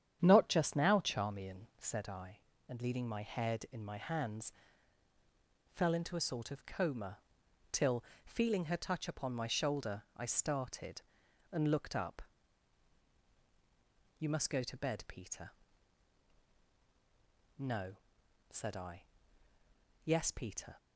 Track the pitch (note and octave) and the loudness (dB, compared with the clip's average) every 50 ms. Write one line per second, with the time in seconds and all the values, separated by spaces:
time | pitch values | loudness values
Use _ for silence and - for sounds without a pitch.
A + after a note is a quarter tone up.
0 | _ _ _ _ - F3 F#3+ - - - - E3+ C#3+ - - D3 C#3+ F3+ G#3+ G3 | _ _ _ _ 10 12 12 12 10 8 2 2 2 4 2 4 6 6 6 4
1 | - - - A2 G2+ G#2 G2+ G2+ F#2+ F#2+ F#2 F#2 A2 - _ - - - - A2 | 4 0 0 0 0 0 -2 -4 -6 -8 -8 -10 -14 -18 _ -10 -8 -4 -4 -4
2 | G2 - G2 F#2 F#2 F#2 G#2 - _ _ _ _ _ - B2+ A2+ B2 B2 A#2+ B2 | -4 -4 -8 -8 -10 -12 -14 -20 _ _ _ _ _ -10 -8 -4 -2 -2 0 0
3 | B2 A#2 A2 G#2 G#2 - - B2+ A#2 A#2 A#2 A2 - - - A2+ G#2+ G#2 G#2 G2+ | -2 -2 -4 -4 -6 -6 -4 -2 0 0 0 -2 -4 -8 -8 -8 -6 -6 -8 -8
4 | - - E3 D#3+ C3+ A2 G#2+ A2 - - - - - - _ _ _ _ _ _ | -6 -4 -2 -2 -2 -2 -4 -6 -10 -12 -14 -16 -20 -20 _ _ _ _ _ _
5 | _ _ _ _ _ _ _ _ _ _ _ _ _ _ _ - F3+ E3+ E3 E3+ | _ _ _ _ _ _ _ _ _ _ _ _ _ _ _ 0 2 2 2 0
6 | E3+ - F3+ E3+ - - C3+ A#2+ A#2 - C#3 - - - - - F#3 D#3+ C3+ A#2 | -2 -4 -4 -4 -4 -4 -4 -6 -6 -8 -10 -12 -12 -12 -2 0 0 0 0 -2
7 | G2+ F#2+ F#2 - _ _ _ _ _ _ _ _ - _ - - D3+ C3 B2 A#2 | -6 -8 -8 -12 _ _ _ _ _ _ _ _ -12 _ 0 2 4 4 2 0
8 | - - - - _ - - - A#3 A#3 G#3+ F#3 E3+ D3 F3 E3+ - - F#3 - | -4 -10 -20 -20 _ -8 0 0 2 2 2 2 2 0 -2 -4 -2 -4 -4 -4
9 | - - - - - C3 B2 A#2 A2+ A2 - - D3+ D3 D3 C#3+ C3 A2 G2+ G#2 | -4 -8 -6 -4 -4 -2 -2 -2 -2 -2 0 0 2 2 0 0 -2 -4 -6 -6
10 | - _ _ - B2 A#2+ - - - - D3 C3+ B2+ - - - - F2 - - | -8 _ _ -6 -4 -2 -2 0 0 0 0 0 -2 -4 -8 -10 -10 -10 -10 -12
11 | - _ _ _ _ _ _ _ _ _ - E3 D3+ D3+ D3+ D3 - - - B2 | -16 _ _ _ _ _ _ _ _ _ 0 2 4 4 4 2 0 -2 -4 -2
12 | F#2 E2+ - - - _ _ _ _ _ _ _ _ _ _ _ _ _ _ _ | -4 -4 -8 -12 -16 _ _ _ _ _ _ _ _ _ _ _ _ _ _ _
13 | _ _ _ _ _ _ _ _ _ _ _ _ _ _ _ _ _ _ _ _ | _ _ _ _ _ _ _ _ _ _ _ _ _ _ _ _ _ _ _ _
14 | _ _ _ _ D#3+ D3 D3+ D3+ - - - C3 B2 - - - - C3+ G#2+ G#2+ | _ _ _ _ -2 -2 0 0 -2 0 0 0 -2 -2 -6 -4 -4 -4 -4 -4
15 | - - - - F#2 - - - E2+ F2+ - _ - _ _ _ _ _ _ _ | -8 -12 -14 -14 -12 -12 -12 -12 -12 -14 -14 _ -20 _ _ _ _ _ _ _
16 | _ _ _ _ _ _ - - _ _ _ _ _ _ _ _ _ _ _ _ | _ _ _ _ _ _ -20 -20 _ _ _ _ _ _ _ _ _ _ _ _
17 | _ _ _ _ _ _ _ _ _ _ _ - C#3 C3 A#2+ G#2 F#2+ F#2+ G2 - | _ _ _ _ _ _ _ _ _ _ _ -6 -4 -2 -2 -2 -4 -6 -10 -14
18 | _ _ _ _ _ _ _ _ _ _ - - - G#2+ - G2 F2+ F2+ E2+ F#2 | _ _ _ _ _ _ _ _ _ _ -10 -6 -6 -6 -6 -6 -8 -8 -10 -14
19 | - _ _ - _ _ - - - - - _ _ _ - _ _ _ _ _ | -18 _ _ -20 _ _ -20 -20 -20 -20 -20 _ _ _ -20 _ _ _ _ _
20 | - D#3 D#3 D#3+ - - - - C3 G#2+ - - - - F2 - _ _ _ | 0 2 2 2 2 -2 -4 -4 -6 -6 -6 -8 -12 -12 -16 -18 _ _ _